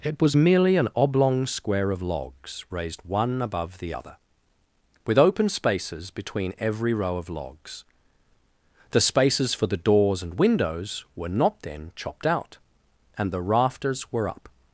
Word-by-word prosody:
It 150 0 -4
was 150 -2 +4
merely 185 +5 +6
an - - +3
oblong 135 -1 +3
square 100 -6 -2
of 95 -2 -4
logs 70 -7 -7
raised 85 -3 -7
one 110 +7 -2
above 90 -4 -6
the 85 -3 -8
other, 80 - -11 0.9
with 110 +3 +1
open 205 +8 +6
spaces 95 - -3
between 95 -1 -6
every 110 +1 -1
row 95 -5 -2
of 90 0 -8
logs. 75 -5 -11 1.0
The - - +4
spaces 130 -1 +4
for 110 - -1
the 100 - -3
doors 100 0 +3
and 85 -1 -10
windows 105 - 0
were 85 0 -7
not - - +1
then 75 +3 -12
chopped - - -9
out, - - -1 0.6
and 105 -3 -3
the 90 - -3
rafters 130 +7 0
were 110 -4 -1
up. - - -10
105 Hz, 155 wpm, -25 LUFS, 90-130 Hz, 1.0 s, merely